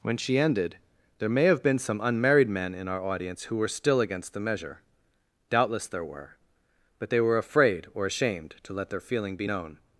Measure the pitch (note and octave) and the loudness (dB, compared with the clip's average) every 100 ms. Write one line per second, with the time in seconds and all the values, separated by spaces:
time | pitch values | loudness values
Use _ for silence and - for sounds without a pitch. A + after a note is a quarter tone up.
0 | A2+ A#2 - C3 D#3 G#2+ E2+ - _ _ | -2 -4 0 2 2 2 -2 -6 _ _
1 | _ _ A2 B2 F3 D#3 C#3+ C3+ - G#2+ | _ _ -2 2 4 4 2 0 -2 -2
2 | A#2 A#2 B2+ C#3+ A#2 G2 F#2 F#2 F#2+ F#2 | 0 2 4 6 4 0 -4 -6 -6 -4
3 | F#2+ F#2 F2+ F2+ - A2+ G#2+ - C#3+ C3 | -4 -4 -6 -8 -6 -2 -2 0 2 2
4 | G#2 F#2 E2+ G2+ G#2+ G#2 D2+ C#2+ _ _ | 0 -4 -8 -6 -4 -4 -8 -14 _ _
5 | _ _ _ _ _ A#2 B2 A2 - F#2 | _ _ _ _ _ 2 2 -2 -6 -8
6 | D#2+ C#2+ C#2+ - _ _ _ _ _ _ | -8 -10 -16 -20 _ _ _ _ _ _
7 | A2 A#2+ A2+ A2+ - D3+ C3 F2+ - - | 0 2 4 2 2 4 4 4 -8 -4
8 | F#2+ - B2+ F2+ D#2 - - G2 F#2+ F#2+ | -4 0 -2 -2 -10 -18 -10 -8 -6 -8
9 | - A#2+ G2+ F#2 G2+ G2 D#2+ D2+ _ | -4 -4 -4 -6 -4 -4 -8 -16 _